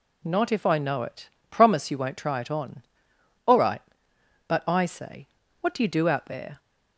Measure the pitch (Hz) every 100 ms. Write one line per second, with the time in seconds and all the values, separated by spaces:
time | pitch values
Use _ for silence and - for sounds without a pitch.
0 | _ _ 165 185 226 214 202 156 139 139
1 | 123 - - _ _ - 226 160 - 135
2 | 131 - 151 131 120 151 131 - _ _
3 | _ _ _ _ - 247 110 - _ _
4 | _ _ _ _ _ 160 - 180 175 -
5 | - - 139 _ _ _ 349 - 214 160
6 | 165 143 - 131 - 147 _ _ _